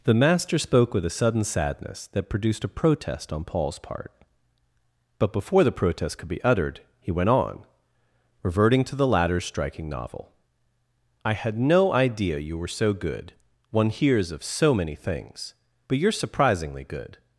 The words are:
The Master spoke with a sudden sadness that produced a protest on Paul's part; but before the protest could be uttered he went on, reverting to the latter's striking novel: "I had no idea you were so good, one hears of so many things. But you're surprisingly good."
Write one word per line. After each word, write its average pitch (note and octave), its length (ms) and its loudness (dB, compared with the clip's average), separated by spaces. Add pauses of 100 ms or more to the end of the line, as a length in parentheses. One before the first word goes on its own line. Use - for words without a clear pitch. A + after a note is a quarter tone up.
The A#2+ 120 4
Master D#3+ 420 2
spoke B2 380 4
with F2+ 100 0
a E2+ 60 0
sudden A2+ 320 0
sadness - 680 -4
that G2 160 -2
produced A2 340 -2
a - 120 -8
protest - 600 -2
on D#2 100 -6
Paul's D2 340 -4
part; - 360 -12 (1040)
but G2+ 160 0
before F#3 280 2
the A#2+ 140 2
protest E2+ 420 -2
could E2 120 -14
be F2 120 -6
uttered F#2 380 0 (220)
he G2 100 -6
went F2 160 2
on, E2+ 380 0 (760)
reverting G#2+ 440 4
to C#3 100 -12
the C3+ 100 0
latter's F2 380 2
striking D2+ 460 -6
novel: A#1+ 420 -10 (920)
"I A2 80 0
had G#2+ 240 -4
no E3+ 340 4
idea G#2+ 480 0
you D#2 220 -6
were E2+ 80 -4
so G#2+ 260 0
good, D#2+ 400 -6 (380)
one A2 180 2
hears G#2+ 400 2
of D#2 140 -10
so - 280 2
many E2+ 220 0
things. - 600 -8 (320)
But C3+ 120 -2
you're G3+ 200 0
surprisingly E2 640 -2
good." - 360 -12 (200)